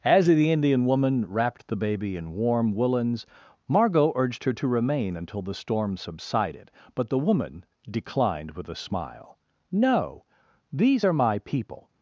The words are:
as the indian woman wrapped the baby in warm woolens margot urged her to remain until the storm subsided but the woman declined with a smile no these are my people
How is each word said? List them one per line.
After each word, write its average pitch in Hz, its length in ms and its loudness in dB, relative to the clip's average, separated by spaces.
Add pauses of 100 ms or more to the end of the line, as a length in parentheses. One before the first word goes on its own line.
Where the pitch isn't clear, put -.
as 175 240 6
the 160 240 4
indian 143 340 4
woman 131 400 2
wrapped 110 420 -2
the 117 80 -2
baby 101 420 -2
in 82 140 -8
warm 117 420 0
woolens 120 520 0 (420)
margot 165 480 4
urged 127 300 -2
her 131 80 2
to 123 140 -4
remain 120 480 0
until 85 260 -6
the 95 120 -6
storm 107 420 -2
subsided - 760 -6 (240)
but 123 140 -2
the 131 100 2
woman 117 440 0 (260)
declined 98 640 -2
with 78 160 -10
a 80 80 -8
smile 67 600 -8 (340)
no 190 520 0 (480)
these 226 340 2
are 185 100 2
my 113 260 2
people - 500 -6 (120)